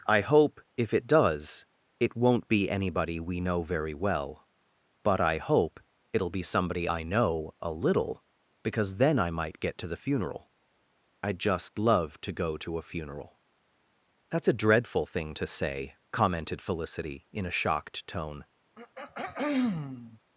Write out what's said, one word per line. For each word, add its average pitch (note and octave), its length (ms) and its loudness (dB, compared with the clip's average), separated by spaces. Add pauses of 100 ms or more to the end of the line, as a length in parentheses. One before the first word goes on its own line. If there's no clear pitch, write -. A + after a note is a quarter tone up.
I G#2+ 140 6
hope D3 400 4 (160)
if A#2 160 0
it A#2+ 120 2
does F#2 600 2 (340)
it A#2 160 0
won't A#2+ 320 4
be G2+ 220 2
anybody E2+ 500 -2
we F2 200 -4
know F2+ 220 0
very D#2 320 -4
well. D2 540 -4 (560)
But F#2+ 180 2
I D#2+ 160 2
hope G2 420 2 (320)
it'll F#2+ 200 0
be F#2+ 100 -2
somebody F2 480 0
I E2+ 160 -2
know E2 560 0
a E2 140 -4
LITTLE, F#2+ 500 0 (400)
because G#2 320 -2
then C3+ 240 4
I F2 100 2
might D#2+ 300 -6
get - 200 -4
to - 80 -8
the E2 100 -6
funeral. A2+ 520 -4 (720)
I'd G2 180 -4
just - 380 0
love G#2 440 2
to - 100 -6
go E2 240 -2
to E2 220 -6
a D#2+ 40 -4
funeral." D2 600 -10 (880)
"That's E3 180 0
a C3+ 140 2
dreadful G#2+ 440 4
thing D#2 280 -6
to D#2 140 -4
say," C#2 480 -4 (180)
commented F2+ 480 0
Felicity D#2+ 720 -6
in G#2 120 -4
a F2 120 -4
shocked - 500 -4
tone. D2+ 380 -8 (1900)